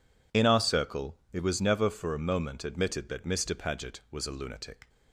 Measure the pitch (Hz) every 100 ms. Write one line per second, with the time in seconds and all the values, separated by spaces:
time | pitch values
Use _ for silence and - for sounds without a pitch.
0 | _ _ _ 110 113 113 - 82 69 71
1 | 69 - _ 90 90 87 98 104 107 -
2 | 85 76 82 90 76 67 76 85 92 76
3 | - 67 80 95 - 80 - 71 64 -
4 | _ 76 69 69 65 - - - - _
5 | _